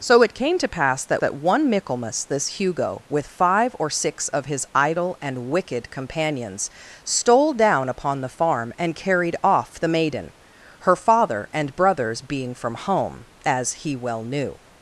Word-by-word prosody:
So 240 -1 +8
it 225 - +2
came 300 +9 0
to 270 - 0
pass 135 - 0
that - - 0
that - - 0
one 185 - +2
Michaelmas 125 - -2
this 140 +4 -2
Hugo, 185 -3 -2
with 150 -1 -2
five 200 +7 +2
or 155 - -1
six 150 - -1
of 140 - -2
his 140 -2 -3
idle 170 +6 +2
and 130 -3 -6
wicked 140 -8 -3
companions, 130 - -4 0.3
stole 275 +6 +5
down 210 - +4
upon 140 +2 -3
the 130 - -6
farm 125 -6 -1
and 170 -2 -2
carried 180 0 +1
off 195 -1 +2
the 165 - 0
maiden, 160 -2 -1 0.5
her 185 - +5
father 225 - +3
and 145 -3 -3
brothers 180 -11 +2
being 130 -2 -6
from 120 -2 -6
home, - - -2 0.2
as 125 -2 +1
he 145 -4 -6
well 120 -2 -5
knew. 130 +3 -5
150 Hz, 170 wpm, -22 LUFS, 130-185 Hz, 0.5 s, So